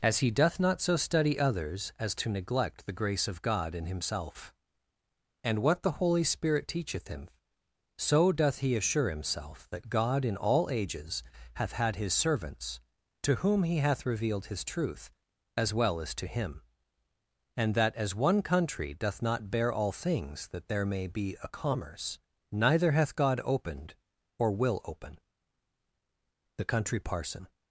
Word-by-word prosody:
As 115 Hz, -1 st, +5 dB
he 125 Hz, -3 st, +3 dB
doth 155 Hz, -, +4 dB
not 185 Hz, 0 st, +3 dB
so 175 Hz, -, +3 dB
study 150 Hz, -2 st, +3 dB
others 95 Hz, -, -1 dB
as 110 Hz, -3 st, -1 dB
to -, -, -2 dB
neglect 110 Hz, +6 st, -2 dB
the -, -, -5 dB
grace 100 Hz, +2 st, 0 dB
of 90 Hz, -5 st, -7 dB
God 90 Hz, -7 st, -1 dB
in 85 Hz, -1 st, -5 dB
himself, 90 Hz, -1 st, -5 dB, 0.9 s
and 110 Hz, -2 st, +1 dB
what 165 Hz, +7 st, +3 dB
the 190 Hz, -, +2 dB
Holy 170 Hz, +1 st, +3 dB
Spirit 155 Hz, -2 st, +2 dB
teacheth 170 Hz, -1 st, -5 dB
him; -, -, -10 dB, 0.7 s
so 165 Hz, +5 st, +5 dB
doth 150 Hz, -6 st, +2 dB
he 130 Hz, -2 st, +1 dB
assure 115 Hz, -, +2 dB
himself, 75 Hz, -2 st, -5 dB
that 90 Hz, +6 st, -9 dB
God 125 Hz, +4 st, +2 dB
in 110 Hz, -5 st, 0 dB
all 145 Hz, -, +2 dB
ages 85 Hz, -, -3 dB, 0.3 s
hath -, -, -3 dB
had 115 Hz, -3 st, 0 dB
his 100 Hz, -4 st, +1 dB
servants, 75 Hz, -, 0 dB, 0.4 s
to 140 Hz, -, +3 dB
whom 200 Hz, +7 st, +3 dB
he 170 Hz, -1 st, +1 dB
hath 145 Hz, -2 st, +1 dB
revealed 110 Hz, -4 st, -1 dB
his 100 Hz, -4 st, -4 dB
truth, -, -, -4 dB, 0.4 s
as 115 Hz, -2 st, +2 dB
well 110 Hz, -6 st, +2 dB
as 80 Hz, -, -5 dB
to -, -, -5 dB
him: -, -, -5 dB, 0.9 s
and 110 Hz, -2 st, +1 dB
that 110 Hz, -1 st, +4 dB
as 105 Hz, -4 st, -2 dB
one 160 Hz, -, +4 dB
country 165 Hz, -, 0 dB
doth 100 Hz, +3 st, -3 dB
not 115 Hz, -3 st, -2 dB
bear 115 Hz, +1 st, +2 dB
all 105 Hz, -3 st, 0 dB
things, 95 Hz, -, -3 dB
that 90 Hz, 0 st, -10 dB
there 100 Hz, -3 st, -1 dB
may 95 Hz, -2 st, -2 dB
be 95 Hz, +1 st, -5 dB
a -, -, -6 dB
commerce; -, -, -4 dB, 0.3 s
neither 155 Hz, +11 st, +5 dB
hath 150 Hz, -1 st, +3 dB
God 135 Hz, -5 st, +3 dB
opened, 85 Hz, -, -3 dB, 0.5 s
or 115 Hz, -2 st, +3 dB
will 110 Hz, 0 st, +1 dB
open. -, -, -12 dB, 1.4 s
THE -, -, -3 dB
COUNTRY -, -, 0 dB
PARSON. -, -, -6 dB
115 Hz, 160 wpm, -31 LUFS, 100-145 Hz, 1.4 s, As